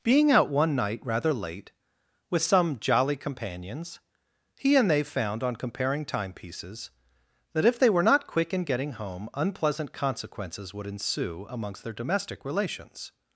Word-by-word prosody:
Being 285 +5 +6
out 240 - +7
one 150 +1 +2
night 110 -2 -1
rather 120 +7 +1
late, 100 - -7 0.6
with 170 -2 +1
some 170 - +4
"jolly 135 +6 +3
companions," 130 - -8 0.6
he 275 +1 +4
and 250 -8 +6
they 150 -1 +4
found, 115 -6 -3
on 125 -1 -1
comparing 130 +5 -2
timepieces, 95 -1 -7 0.6
that 155 - +2
if 240 +1 +6
they 250 -1 +7
were 180 -5 +4
not 255 +9 +5
quick 165 +1 -1
in 185 -1 0
getting 140 -2 -2
home 105 -2 -8
unpleasant 155 -2 -1
consequences 100 - -5
would 105 0 -8
ensue 100 -2 -3
amongst 105 -5 -7
their 115 - -6
domestic - - -3
relations. - - -4
135 Hz, 155 wpm, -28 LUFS, 105-165 Hz, 0.6 s, out